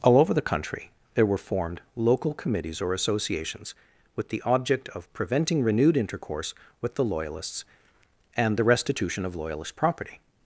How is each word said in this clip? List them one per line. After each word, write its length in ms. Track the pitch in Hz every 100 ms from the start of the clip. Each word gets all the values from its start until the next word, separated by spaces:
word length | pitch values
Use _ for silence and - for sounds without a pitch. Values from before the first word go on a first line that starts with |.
All 140 | 127 123
over 160 | 175
the 80 | -
country 500 | - 78 - - - _ _
there 120 | -
were 120 | 107 98
formed 440 | - 95 85 85 _
local 380 | - 113 127 156
committees 480 | - - 98 80 80
or 120 | 90
associations 800 | 92 - 104 - 85 - - - - _ _ _
with 140 | - -
the 120 | 113
object 440 | 120 131 127 131 -
of 220 | 92 -
preventing 500 | - 98 131 160 165
renewed 320 | 113 107 151
intercourse 580 | 147 104 92 - 78 - - - _
with 140 | 120
the 100 | -
Loyalists 600 | 120 82 78 80 - - - _ _ _ _ _ _
and 220 | - 113 104
the 60 |
restitution 600 | 113 120 - - 90 -
of 100 | 92
Loyalist 400 | 87 80 78 80
property. 460 | - 165 - - - _ _